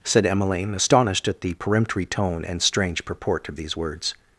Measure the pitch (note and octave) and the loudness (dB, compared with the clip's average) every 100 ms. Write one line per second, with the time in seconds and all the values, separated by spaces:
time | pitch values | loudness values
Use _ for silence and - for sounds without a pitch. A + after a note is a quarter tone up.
0 | - A#2 F#2 G2 F#2+ F2+ G2+ G2 - C3+ | 4 4 4 2 0 0 -2 -2 4 6
1 | A2+ F#2 - - F#2+ E2+ - G#2+ A2+ G2+ | 6 0 -2 -4 -6 -4 0 2 2 -2
2 | F2+ - F#2+ E2 E2 F2 - - F#2 E2 | -4 -2 0 -2 -4 -2 0 2 0 -2
3 | - F2+ - E2 - D2 D#2 D#2+ E2 D#2 | -6 -6 -2 -2 -4 -10 -8 -6 -6 -4
4 | - - _ | -8 -8 _